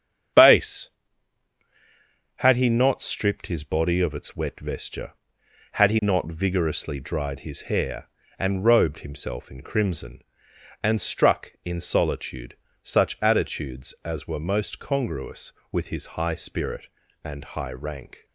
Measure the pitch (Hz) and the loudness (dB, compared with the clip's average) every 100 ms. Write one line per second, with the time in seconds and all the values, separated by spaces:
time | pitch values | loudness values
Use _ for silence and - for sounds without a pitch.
0 | _ _ _ - 135 104 - - - _ | _ _ _ 8 10 8 4 -8 -10 _
1 | _ _ _ _ _ _ _ _ _ _ | _ _ _ _ _ _ _ _ _ _
2 | _ _ _ _ 131 123 127 117 135 - | _ _ _ _ 2 4 2 4 2 2
3 | - - 104 - - 82 73 80 82 87 | -6 0 0 0 -6 -6 -2 0 2 2
4 | 85 71 - - 76 - 76 69 - - | 0 -2 -8 -6 -6 -4 -6 -6 -6 -8
5 | 55 _ _ _ _ _ _ - 104 110 | -10 _ _ _ _ _ _ 2 2 4
6 | 104 92 80 80 95 90 80 - - 71 | 4 2 0 -2 0 2 0 -2 -6 -8
7 | 65 78 71 69 80 73 - 104 67 57 | -4 -4 -2 -6 -8 -10 -4 -2 -2 -6
8 | - _ _ _ 95 95 104 117 82 73 | -14 _ _ _ -2 2 4 4 4 -2
9 | 73 69 - 62 - 65 - 110 101 82 | -12 -8 -6 -8 -10 -14 -4 0 0 -2
10 | 60 62 _ _ _ - - - 107 110 | -8 -16 _ _ _ -20 -20 -6 -2 0
11 | - - - - - _ 87 87 - 98 | -2 4 4 4 -6 _ -6 -4 0 2
12 | 82 71 - 64 58 - _ _ - 104 | 2 -2 -6 -10 -12 -16 _ _ 0 2
13 | 98 - 107 110 82 - 71 65 64 - | 2 2 2 2 0 -4 -6 -8 -10 -10
14 | 82 78 - 78 82 104 104 - - 139 | -6 -6 -4 -6 -2 -2 -4 -12 -4 -2
15 | 117 71 64 - - _ _ 87 - 80 | -2 -4 -8 -10 -14 _ _ -4 -4 -8
16 | - - 85 82 - - 71 60 - _ | -8 -4 -4 -4 -6 -4 -4 -6 -12 _
17 | _ _ - 71 69 - 67 64 76 71 | _ _ -10 -10 -8 -8 -6 -6 -8 -8
18 | 55 - _ | -12 -20 _